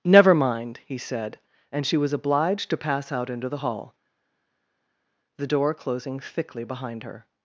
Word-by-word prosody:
"Never 190 +1 +11
mind!" 120 -5 0
he 135 - -6
said, 115 -4 -6 0.3
and 145 0 -2
she 160 - +3
was 145 -1 +1
obliged 145 +7 +1
to 160 - +2
pass 140 -2 -3
out 125 -1 -3
into 125 +1 -4
the 145 - -5
hall, 140 -2 -5 1.4
the 140 - -4
door 145 +2 +2
closing 130 -1 -5
thickly 135 -7 -6
behind 125 -3 -8
her. - - -13
140 Hz, 160 wpm, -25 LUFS, 125-150 Hz, 1.4 s, Never